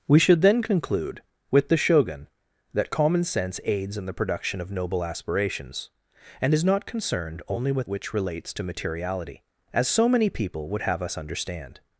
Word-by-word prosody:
We 145 +2 +9
should 170 0 +7
then 205 +5 +7
conclude, 205 -8 -1 0.3
with 140 +1 +5
the 165 - +5
Shogun, 145 - +3 0.5
that - - 0
common 160 +3 +3
sense 95 - -2
aids 100 +1 -2
in 100 - -6
the 95 - -6
production 95 - -3
of 90 +3 -9
noble 90 -1 -2
aspirations, 85 -4 -3 0.5
and 135 +4 +2
is 155 +1 +3
not 195 +2 +2
concerned 85 - -4
only 130 +4 -1
with 130 -2 -2
which 100 +2 -6
relates 95 -5 -3
to 100 - -5
materiality, 85 -2 -5 0.3
as 125 +1 +2
so 230 +1 +5
many 235 -4 +4
people 85 - -5
would - - -3
have - - -1
us - - -4
understand. 80 -2 -7
100 Hz, 175 wpm, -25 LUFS, -, 0.5 s, We